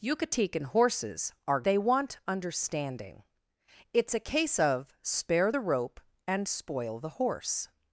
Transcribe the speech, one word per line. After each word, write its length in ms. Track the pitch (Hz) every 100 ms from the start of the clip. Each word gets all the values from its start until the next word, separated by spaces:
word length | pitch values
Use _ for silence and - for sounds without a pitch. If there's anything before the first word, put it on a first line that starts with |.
Yucatecan 600 | 220 302 311 - 196 160
horses 680 | 139 220 240 - 107 82 - _ -
are 140 | 139
they 160 | 156 202
want 400 | 208 262 277 - -
understanding. 960 | 190 180 - - 151 143 120 98 - _ _ _ _ _ - _
It's 220 | 240 233
a 60 | 226
case 400 | - 294 320 -
of 340 | 151 131 139 _
spare 500 | - - - 170 196
the 100 | 269
rope 380 | 196 131 123 - _ _ -
and 180 | 196 196
spoil 540 | - - 135 117 113
the 160 | 160 -
horse. 500 | 254 - - - - _ _